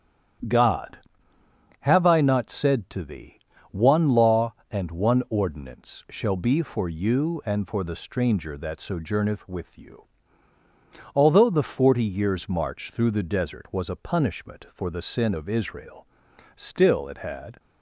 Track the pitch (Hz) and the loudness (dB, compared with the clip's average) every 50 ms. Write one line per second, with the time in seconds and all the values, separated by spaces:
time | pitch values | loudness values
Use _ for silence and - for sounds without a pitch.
0 | _ _ _ _ _ _ _ _ - 113 117 117 120 113 87 69 - - - - | _ _ _ _ _ _ _ _ -4 2 4 4 4 4 2 0 -6 -12 -18 -20
1 | _ - _ _ _ _ _ _ _ _ _ _ _ _ _ _ - 135 160 185 | _ -20 _ _ _ _ _ _ _ _ _ _ _ _ _ _ 2 4 4 6
2 | 175 180 165 160 147 135 131 127 120 - - - - 139 139 120 92 _ - - | 6 4 4 6 4 4 2 2 -2 -4 -8 -2 0 0 0 0 -2 _ -8 -8
3 | 82 69 73 60 58 - _ _ _ _ _ _ _ _ - 98 110 131 147 170 | -8 -8 -10 -14 -14 -20 _ _ _ _ _ _ _ _ -2 2 4 4 4 4
4 | 165 143 123 117 113 113 113 113 117 113 _ _ _ _ - 101 90 80 82 85 | 4 4 4 6 6 4 4 2 0 -2 _ _ _ _ -4 -4 -4 -4 -4 -2
5 | 98 113 123 127 123 _ 117 104 98 85 71 73 69 65 62 - _ - - - | 0 2 2 2 0 _ -2 -2 -2 -2 -4 -8 -14 -14 -16 -18 _ -20 -20 -20
6 | _ - - - - 101 98 90 85 117 139 165 156 - - 113 95 85 82 80 | _ -18 -10 -4 -2 -2 -2 0 0 0 0 0 -2 -4 -6 -4 -4 -4 -4 -2
7 | 92 110 120 135 151 165 170 160 - 107 104 104 98 - - 101 92 85 101 - | -2 0 0 0 0 -2 -4 -6 -4 -2 -2 -2 -2 -4 -4 -4 -4 -4 -8 -10
8 | - - - 123 123 123 110 90 - 80 71 71 82 78 80 - - - 98 85 | -12 -8 -4 0 0 2 2 0 -2 -6 -10 -8 -8 -8 -8 -8 -8 -8 -6 -6
9 | 80 - 107 104 104 104 107 - - - 92 87 82 _ _ - - - - - | -4 -2 0 0 0 0 -2 -4 -8 -8 -8 -8 -8 _ _ -20 -20 -20 -20 -20
10 | _ _ _ _ _ _ _ _ _ _ _ _ _ _ _ _ _ _ - - | _ _ _ _ _ _ _ _ _ _ _ _ _ _ _ _ _ _ -20 -20
11 | - - - 139 143 156 147 196 233 240 175 151 127 - - - 131 135 127 120 | -20 -4 2 4 4 6 8 6 6 6 4 0 -2 -2 0 4 4 4 4 4
12 | 117 107 90 98 101 101 95 87 - - 90 82 78 67 69 - - - - - | 0 -2 0 0 0 0 0 -2 -2 -4 -2 -2 -2 -2 -6 -10 -14 -12 -2 0
13 | 117 117 104 107 92 80 101 95 85 - - - - - - 95 90 - 90 - | 0 2 2 0 -2 0 0 0 0 -2 -6 -16 -14 -6 -4 -4 -4 -4 -6 -10
14 | _ - - 175 147 98 - - - - - - - - _ - 98 92 85 87 | _ -2 0 0 0 0 -2 -6 -14 -16 -18 -18 -20 -20 _ -6 -6 -4 -4 -6
15 | - - - 123 117 110 95 80 73 90 110 117 107 - - 71 71 - - - | -8 -6 -2 0 0 0 0 -2 -4 -4 -4 -4 -4 -4 -10 -14 -16 -16 -20 -20
16 | _ _ _ _ _ _ _ - - - _ - - - - - 185 185 117 76 | _ _ _ _ _ _ _ -20 -20 -20 _ -12 -12 -10 0 2 4 4 4 0
17 | 71 69 71 - - 78 71 67 69 107 123 - _ _ _ _ | -2 -8 -10 -10 -8 -10 -10 -10 -12 -16 -18 -20 _ _ _ _